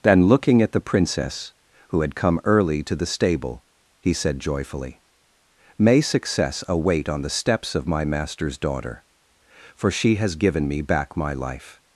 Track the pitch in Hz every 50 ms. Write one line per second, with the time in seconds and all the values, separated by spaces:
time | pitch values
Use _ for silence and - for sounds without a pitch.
0 | - 107 98 92 90 95 113 - - - 123 117 110 - - - - - - 101
1 | 87 - - 78 67 67 - - - - _ _ _ _ _ _ _ _ - 82
2 | 78 73 - - - 90 85 - - 104 107 107 98 80 76 76 78 - 90 71
3 | 87 - - - 117 92 85 71 67 65 58 60 _ _ _ _ _ _ _ _
4 | _ 90 80 - - 80 71 67 - 80 71 69 69 - - 71 65 64 - _
5 | _ _ _ _ _ _ _ _ _ _ _ _ _ _ _ - 104 113 123 147
6 | 156 - - 139 - - - - 82 67 69 - - - 92 82 80 92 87 78
7 | 69 - 76 73 69 71 - - - - 113 - - - - 80 65 85 80 78
8 | 76 76 73 73 76 - - - 82 76 65 - - 76 69 65 58 62 57 -
9 | _ _ _ _ _ _ _ _ _ _ _ - - - _ - - 101 - -
10 | - 117 113 98 110 98 82 78 98 95 76 80 73 71 71 76 76 - 87 76
11 | 71 - - 82 76 73 69 65 65 65 65 65 - - - _ _ _ _